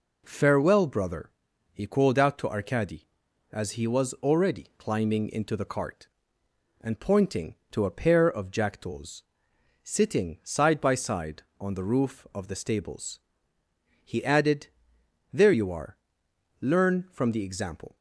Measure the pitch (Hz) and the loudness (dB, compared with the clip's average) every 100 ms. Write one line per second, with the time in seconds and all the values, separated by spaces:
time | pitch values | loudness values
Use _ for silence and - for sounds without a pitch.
0 | _ _ - - 143 143 156 208 160 110 | _ _ -18 0 4 4 4 4 2 -2
1 | 92 82 - _ _ _ _ - 104 135 | -4 -6 -12 _ _ _ _ -10 -4 2
2 | 135 127 139 - - 104 - 123 98 80 | 4 4 2 0 -6 -4 -4 -4 -4 -8
3 | _ _ _ _ _ 107 107 117 113 123 | _ _ _ _ _ -6 -6 -2 0 0
4 | 131 - 139 160 190 135 - _ - 110 | 0 -2 0 2 2 -2 -12 _ -4 0
5 | 107 110 107 110 104 101 98 - 82 _ | 2 0 -2 -6 -4 -4 -4 -6 -8 _
6 | - _ _ _ _ _ _ _ 110 110 | -20 _ _ _ _ _ _ _ -8 -6
7 | - 202 190 104 80 - _ - 95 - | 2 2 2 -2 -8 -14 _ -2 -2 0
8 | 165 170 165 - 92 113 104 - 92 73 | 2 4 4 0 -6 -2 -2 -4 -12 -12
9 | 76 - _ _ _ _ _ _ - - | -14 -20 _ _ _ _ _ _ -8 0
10 | 214 135 87 82 - - 151 151 139 127 | 2 2 -4 -8 -8 2 2 4 0 0
11 | - 98 80 80 _ _ 98 95 95 127 | -2 -4 -6 -12 _ _ -8 -6 -2 0
12 | 135 - - 98 95 - - 107 82 - | 0 -6 -12 -12 -10 -8 -4 -4 -4 -12
13 | - - _ _ _ _ _ _ _ _ | -14 -16 _ _ _ _ _ _ _ _
14 | _ 117 127 147 151 143 - _ _ _ | _ -4 2 2 2 0 -6 _ _ _
15 | _ _ _ - 208 135 95 82 69 - | _ _ _ 4 6 6 0 -4 -10 -16
16 | _ _ _ _ _ _ 123 175 185 185 | _ _ _ _ _ _ 0 4 4 2
17 | 180 - 123 110 95 95 95 80 - _ | -4 -2 -2 0 -4 -6 -6 -8 -16 _